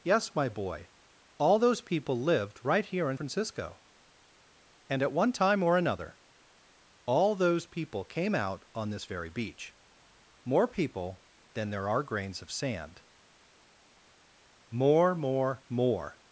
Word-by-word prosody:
Yes, 225 Hz, +5 st, +2 dB
my 145 Hz, -4 st, +1 dB
boy, 105 Hz, -4 st, -8 dB, 0.5 s
all 190 Hz, +8 st, +6 dB
those 240 Hz, -1 st, +4 dB
people 145 Hz, -7 st, -2 dB
lived 115 Hz, -8 st, 0 dB
right 200 Hz, +11 st, +3 dB
here 180 Hz, -6 st, -1 dB
in 135 Hz, -, -3 dB
Francisco. 155 Hz, -, -5 dB, 1.1 s
And 135 Hz, -1 st, 0 dB
at 140 Hz, -, +1 dB
one 205 Hz, +10 st, +3 dB
time 195 Hz, -2 st, +4 dB
or 170 Hz, +1 st, +5 dB
another 180 Hz, -, -1 dB, 0.9 s
all 190 Hz, +12 st, +4 dB
those 170 Hz, -3 st, +2 dB
people 160 Hz, -2 st, -7 dB
came 195 Hz, +5 st, -2 dB
out 95 Hz, -, -2 dB
on 110 Hz, -2 st, -4 dB
this 105 Hz, 0 st, -7 dB
very 85 Hz, -4 st, -7 dB
beach 105 Hz, +4 st, -8 dB, 0.7 s
more -, -, +4 dB
people 95 Hz, 0 st, -5 dB, 0.3 s
than 105 Hz, -1 st, -4 dB
there 100 Hz, 0 st, -4 dB
are 110 Hz, -, +2 dB
grains 100 Hz, -8 st, -5 dB
of -, -, -16 dB
sand. -, -, -5 dB, 1.7 s
More 150 Hz, +9 st, +5 dB
more 135 Hz, -4 st, -1 dB
more. 125 Hz, 0 st, 0 dB
140 Hz, 135 wpm, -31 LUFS, 110-180 Hz, 1.7 s, all